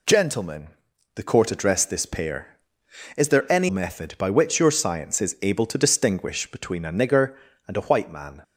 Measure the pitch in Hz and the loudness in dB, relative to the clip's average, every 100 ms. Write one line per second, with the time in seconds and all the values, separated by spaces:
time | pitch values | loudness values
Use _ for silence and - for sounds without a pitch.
0 | - 214 170 120 87 76 76 _ _ _ | 4 2 2 -4 -6 -10 -14 _ _ _
1 | _ - - 117 110 98 101 92 - 90 | _ -12 2 4 4 2 0 0 -2 -4
2 | - - 80 69 - _ _ _ _ - | -6 -6 -6 -6 -12 _ _ _ _ -20
3 | - - 147 139 - 180 185 95 87 - | -14 -2 4 4 4 0 2 -2 -4 -8
4 | 80 - 95 110 165 - 160 - 95 85 | -14 -4 0 2 2 2 2 2 -2 -4
5 | 76 - 95 - 98 98 113 139 139 - | -6 -4 -4 -2 -2 0 -2 2 2 2
6 | 120 92 - - - - - 90 82 90 | 0 0 -4 -8 -10 -12 -8 -6 -4 -2
7 | 123 139 131 - _ _ - 98 - 135 | 2 2 2 -6 _ _ -8 -8 0 0
8 | - 78 73 69 _ | 0 -14 -14 -18 _